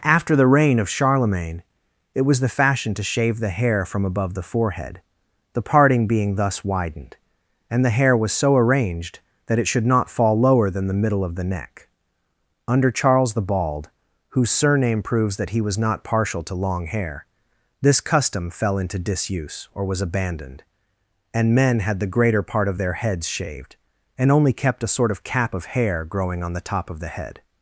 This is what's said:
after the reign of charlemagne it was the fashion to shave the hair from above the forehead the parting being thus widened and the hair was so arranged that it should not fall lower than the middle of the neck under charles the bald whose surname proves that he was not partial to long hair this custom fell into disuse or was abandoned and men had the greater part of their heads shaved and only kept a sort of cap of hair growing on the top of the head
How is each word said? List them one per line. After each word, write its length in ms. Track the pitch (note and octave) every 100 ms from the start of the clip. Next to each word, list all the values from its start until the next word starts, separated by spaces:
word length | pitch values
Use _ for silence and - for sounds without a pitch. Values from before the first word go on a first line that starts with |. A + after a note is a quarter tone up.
after 320 | D3 E3 -
the 120 | C#3+ B2+
reign 320 | C#3 D3+ A#2+
of 100 | G2
charlemagne 720 | - C3+ C3+ A2+ F#2 E2 E2 - _ _ _ _
it 80 | B2
was 160 | C3+ C3+
the 100 | C3
fashion 460 | - C3+ C3+ A2+
to 80 | G2+
shave 360 | G2+ - A#2 A2+
the 120 | G#2+
hair 340 | F2 B2 G#2
from 180 | F2+ G2+
above 300 | G2 F#2+ F#2+
the 80 | G2
forehead 600 | - A#2 A2 F#2 C2+ - _ _ _ _ _
the 80 | A#2+
parting 460 | - D3+ C#3 B2 A2
being 280 | A2+ G2+
thus 280 | G2 G2+ -
widened 520 | G2 F#2+ E2+ D#2 C2+ - _ _ _ _ _
and 160 | A#2+
the 60 | B2+
hair 260 | A2 C3+ A#2+
was 160 | A2
so 220 | - C#3
arranged 640 | C3+ A#2 C3+ G#2 E2+ E2 - _ _
that 140 | - A#2
it 80 | G2
should 180 | B2+
not 240 | A2+ B2+ -
fall 300 | - A2+ G#2+
lower 320 | C3 C3 G2+
than 160 | F#2+ F#2+
the 60 |
middle 280 | G2 A2 G2+
of 120 | F#2
the 80 | E2+
neck 440 | F2+ F#2 - - _ _ _ _ _ _ _ _ -
under 220 | B2+ C3
charles 460 | - C#3 C3 B2+
the 80 | A2
bald 480 | F#2+ G2 E2 D2+ D2+ _ _ _ _
whose 200 | C3 A#2
surname 540 | - D3 C#3+ B2 A2
proves 340 | - A#2 G#2+ G2
that 140 | G2
he 100 | A2
was 160 | G#2 G2+
not 260 | A2 G#2
partial 380 | - A2 G#2+ F2
to 120 | E2
long 320 | F2+ F#2+ F2 E2
hair 400 | A2 E2+ D2 - _ _ _ _ _
this 200 | C#3 C#3
custom 480 | - D#3+ - G2+ F2
fell 300 | - G#2 G2
into 180 | F2+ F#2+
disuse 720 | F2 F#2 - F#2 D2 - -
or 140 | -
was 160 | F#2+ F#2
abandoned 600 | F#2 F#2+ F#2 D#2+ C2+ C2+ _ _ _ _ _ _ _
and 240 | A2+ A2+
men 240 | A#2+ C3+ A#2
had 200 | G2+ F#2+
the 80 | G2
greater 340 | A#2 A#2 G#2+
part 260 | - A2+ G2
of 120 | F#2+
their 160 | F#2
heads 340 | F2 A2+ F2+ E2
shaved 480 | - F2 C#2 C2 - _ _ _ -
and 140 | C3
only 220 | D3 D3
kept 300 | - C3+ -
a 40 | A2+
sort 240 | - A#2
of 120 | G2
cap 320 | - B2+ A#2
of 120 | F#2 -
hair 380 | B2+ A2+ E2
growing 400 | D#2+ G2 F#2 F2
on 80 | F2
the 80 | F2
top 280 | - G2 -
of 120 | D#2+
the 80 | D#2+
head 320 | - A#1+ G1+ _ _